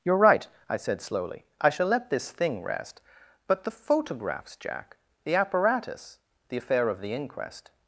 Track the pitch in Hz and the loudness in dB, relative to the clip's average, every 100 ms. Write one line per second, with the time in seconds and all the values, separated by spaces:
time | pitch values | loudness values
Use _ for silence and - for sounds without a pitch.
0 | 175 185 214 120 - _ - 110 - 95 | 2 6 8 6 0 _ -6 -4 -2 -4
1 | - 104 90 - _ _ 151 - 185 233 | -2 -4 -4 -10 _ _ 2 2 0 0
2 | 240 131 - - 170 104 95 - - - | 0 -4 -4 -4 -2 -2 -6 -8 -8 -18
3 | _ - - _ - 190 - - - 302 | _ -20 -20 _ -2 -2 -2 -12 0 0
4 | 302 131 98 69 - - - 64 - - | 0 -6 -4 -6 -10 -12 -8 -10 -12 -20
5 | _ _ 147 175 190 185 202 247 - - | _ _ -2 0 0 2 2 0 -4 -12
6 | - - _ _ _ 123 - 127 117 95 | -16 -20 _ _ _ -8 0 0 2 -2
7 | 101 123 143 - - - - _ | -6 -6 -8 -10 -12 -14 -20 _